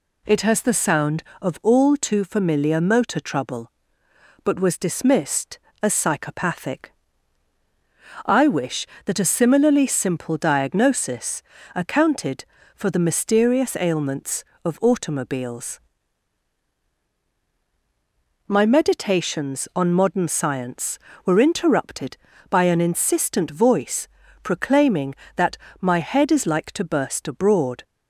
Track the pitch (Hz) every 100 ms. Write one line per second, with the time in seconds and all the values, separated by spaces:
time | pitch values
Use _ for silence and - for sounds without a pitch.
0 | _ _ - 214 208 220 - 214 - 160
1 | 147 160 - - 180 160 208 247 277 285
2 | - 208 190 220 180 147 151 160 180 226
3 | 233 160 - 147 131 123 113 _ _ _
4 | _ _ _ _ - 180 185 - 175 -
5 | 254 247 - - - - _ _ 208 -
6 | - 147 - - 180 - - 131 - _
7 | _ _ _ _ _ _ _ _ _ _
8 | - - - 214 302 160 127 - - -
9 | - 190 180 - 240 277 302 285 269 -
10 | 190 165 - 156 160 139 135 185 220 -
11 | - 120 - - _ - - 185 175 277
12 | 320 262 139 135 - _ _ _ 202 180
13 | 170 - - 220 233 254 254 - 175 156
14 | 139 139 - - - _ 175 147 - 247
15 | - 143 120 135 123 120 - - _ _
16 | _ _ _ _ _ _ _ _ _ _
17 | _ _ _ _ _ _ _ _ _ _
18 | _ _ _ _ - 202 214 277 330 359
19 | - 180 - - 139 135 - - 175 175
20 | 190 190 170 - 160 131 123 - - -
21 | - - - 185 294 - 339 208 - -
22 | 131 - _ _ _ 185 180 170 170 170
23 | - 339 - 226 151 151 240 196 117 -
24 | - _ _ - - 175 - 277 294 180
25 | 139 135 - - 180 - - - 185 175
26 | - 277 294 311 170 156 - - 180 156
27 | 131 - - 131 196 202 127 123 - _